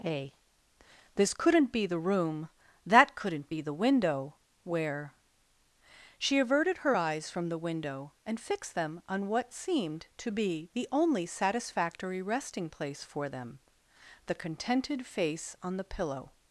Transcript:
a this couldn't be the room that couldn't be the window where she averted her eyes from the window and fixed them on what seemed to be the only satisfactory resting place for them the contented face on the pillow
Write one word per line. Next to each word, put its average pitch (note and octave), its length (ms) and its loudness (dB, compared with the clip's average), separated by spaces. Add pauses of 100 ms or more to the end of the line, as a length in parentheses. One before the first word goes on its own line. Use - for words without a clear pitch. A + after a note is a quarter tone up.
a C#3 300 -4 (800)
this G3+ 220 2
couldn't D#4+ 360 6
be A3 140 2
the F3 140 0
room D#3+ 500 0 (380)
that A#3 260 8
couldn't D#3+ 380 -4
be D#3 120 -4
the D3 120 -4
window E3 640 2 (260)
where D3+ 500 -2 (1040)
she - 220 2
averted C#4+ 380 2
her B3+ 200 2
eyes D#3 360 0
from F3 180 -4
the E3 80 -2
window D#3 560 -6 (100)
and A3+ 160 -4
fixed - 360 -6
them E3 340 -2
on G3 180 -2
what A#3 280 -2
seemed F3 500 -2 (140)
to A#3+ 120 -6
be F#3 440 -2
the - 160 -4
only C#4 340 2
satisfactory F#3 960 -2
resting G3+ 480 -4
place D3 340 -8
for C#3+ 240 -6
them C3 320 -10 (680)
the F3 80 -2
contented B3 720 -2
face E3 560 -4
on F#3 140 -4
the F#3+ 80 -6
pillow C#3 460 -6 (200)